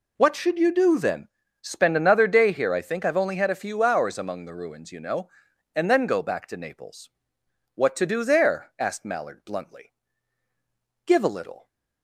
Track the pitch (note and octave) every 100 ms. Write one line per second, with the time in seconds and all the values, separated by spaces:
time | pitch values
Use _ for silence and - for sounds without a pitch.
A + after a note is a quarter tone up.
0 | _ _ C#4 D4+ F4 E4+ E4+ F4 F#4 D4+
1 | B2+ D#2 - _ _ _ - - E3+ D#3+
2 | E3 G#3 A3 A3+ A3 D3 G#2+ F2+ - F3
3 | F3+ D#3+ F#3+ F#3+ G3 F#3 G3+ G#3+ A#3 G#3+
4 | G#2+ G#2 F#2+ F2+ E2+ E2+ F2 D2+ E2 F2
5 | E2 C#3 F#3 _ _ _ _ D#3 F3 C4
6 | B3 G#2 - F2+ - F#2 D#2+ - A1 -
7 | - _ _ _ _ _ _ - C3 -
8 | F3 A3+ A#3 D#4 C4+ D#2+ - - A2 -
9 | G#2 E2+ D2 - - G2+ D#2 - - _
10 | _ _ _ _ _ _ _ _ _ _
11 | - F4 F3+ G2 - - _ _ _ _